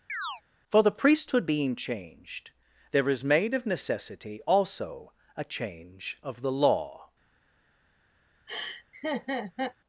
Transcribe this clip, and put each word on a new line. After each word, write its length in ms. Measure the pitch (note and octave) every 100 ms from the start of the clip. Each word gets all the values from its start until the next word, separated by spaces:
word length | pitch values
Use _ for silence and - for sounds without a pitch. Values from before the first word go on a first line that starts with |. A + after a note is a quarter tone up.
| _ - - B3 _ _ _
For 120 | G#3+
the 100 | G#3
priesthood 560 | F#3 C#4 D4+ - B3+ D#3+
being 300 | D3+ C#3 B2
changed, 760 | - A2 E2+ D2 - - - _ _ _ _
there 160 | C#3+ C3
is 160 | C3
made 300 | C3+ D3+ A3
of 120 | B3+ A3
necessity 760 | F3+ - A2 - F#2+ G#2+ G#2+ -
also 640 | F#3+ F#3 - F2 C#2 - _ _ -
a 80 |
change 760 | D3 - A2+ E2 F2 F#2+ - -
of 200 | C#3+ A2+
the 100 | C3
law. 580 | C3+ C#3+ F#2+ C#2+ C#2 - _ _ _ _ _ _ _ _ _ _ _ _ _ - - - - _ - D#4 C4+ - C4 G#3 - B3+ _